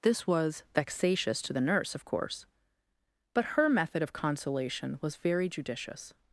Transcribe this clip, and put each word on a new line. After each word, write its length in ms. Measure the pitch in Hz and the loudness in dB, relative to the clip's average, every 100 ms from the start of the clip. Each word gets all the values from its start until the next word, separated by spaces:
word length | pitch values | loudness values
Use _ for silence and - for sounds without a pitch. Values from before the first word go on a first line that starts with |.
"This 220 | 220 240 | 4 2
was 380 | - 170 160 156 - | 2 2 2 -2 -2
vexatious 680 | - 147 - 180 185 - - | -2 -2 0 2 2 0 -4
to 100 | - | -4
the 80 | 131 | 0
nurse, 320 | 135 196 - | 2 2 0
of 120 | 151 | -8
course; 400 | - - - - - _ _ _ _ _ _ _ _ | -4 -4 -4 -8 -14 _ _ _ _ _ _ _ _
but 120 | 240 233 | -2 2
her 140 | - 302 | 4 4
method 320 | 240 160 165 | 4 2 0
of 120 | 156 | -2
consolation 880 | - 151 147 143 139 127 - 135 143 | 0 0 0 -2 -2 -2 -4 -6 -4
was 160 | 156 - | -6 -2
very 320 | 175 175 185 | 0 0 0
judicious. 640 | - 131 123 - - - _ _ | -4 -6 -6 -8 -12 -16 _ _